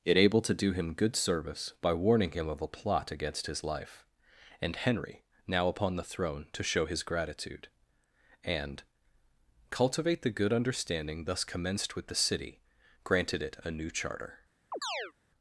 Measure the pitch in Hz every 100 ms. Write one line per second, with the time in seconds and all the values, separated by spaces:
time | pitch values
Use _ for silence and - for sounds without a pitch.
0 | - 87 98 113 107 92 98 92 85 82
1 | 110 - - 85 76 73 - - 87 85
2 | 95 117 87 80 78 73 76 - 104 85
3 | - 76 76 - - 73 73 76 - -
4 | _ _ _ - - - 90 - - 73
5 | - - _ _ - 90 90 - 98 87
6 | - - 87 73 76 - 98 90 78 82
7 | - 85 78 76 - 69 - _ _ _
8 | _ _ _ - - 82 71 71 - _
9 | _ _ _ _ _ _ _ - 127 151
10 | 165 170 127 104 104 117 123 - - 82
11 | 76 80 80 92 - 87 90 101 - 95
12 | - - - 85 69 - _ _ _ _
13 | - 92 85 87 76 - 85 78 80 -
14 | - - - - _ _ _ - - 320
15 | 196 _ _ _